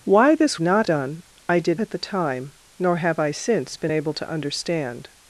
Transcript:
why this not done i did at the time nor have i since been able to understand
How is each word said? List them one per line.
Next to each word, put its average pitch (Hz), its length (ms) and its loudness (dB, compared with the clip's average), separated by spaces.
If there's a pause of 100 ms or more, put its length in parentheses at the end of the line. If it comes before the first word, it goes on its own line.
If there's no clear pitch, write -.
why 233 320 6
this 302 260 0
not 185 260 2
done 151 400 -2 (260)
i 175 100 4
did 170 220 0
at 220 120 -4
the 214 80 -6
time 143 540 -4 (260)
nor 180 180 2
have 165 220 0
i 151 120 0
since 151 460 -2
been 160 160 -4
able 156 240 -2
to - 160 -8
understand 143 800 -6 (200)